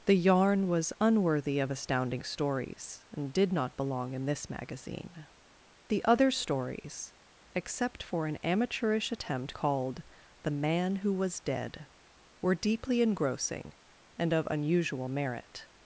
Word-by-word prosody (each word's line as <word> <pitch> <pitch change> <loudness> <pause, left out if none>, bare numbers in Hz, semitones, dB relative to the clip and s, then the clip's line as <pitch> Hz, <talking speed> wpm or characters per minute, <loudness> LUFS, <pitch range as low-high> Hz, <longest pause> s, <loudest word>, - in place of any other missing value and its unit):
The 200 - +8
yarn 190 +1 +5
was 165 -2 +1
unworthy 165 -10 +4
of 135 -1 0
Astounding 130 -2 -2
Stories 140 -4 -4
and 140 -2 -5
did 190 +5 +3
not 135 -8 -1
belong 130 -2 -3
in 130 0 -4
this 145 0 -3
magazine. - - -10 0.6
The 210 -3 +1
other 265 +4 +7
stories, 135 - -3 0.4
except 245 +7 -3
for 165 -3 -3
an 150 -1 -4
amateurish 220 +4 +1
attempt 135 - -5
called 135 0 -1 0.4
"The 155 - -1
Man 165 +6 +1
Who 200 +1 0
Was 190 -1 -1
Dead," - - -5 0.5
were 185 +1 +3
deeply 235 +4 +1
engrossing 190 - 0 0.5
and 170 -1 +1
of 160 -1 +2
unusual 150 -4 +1
merit. 135 -3 -5
165 Hz, 130 wpm, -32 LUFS, 140-195 Hz, 0.6 s, The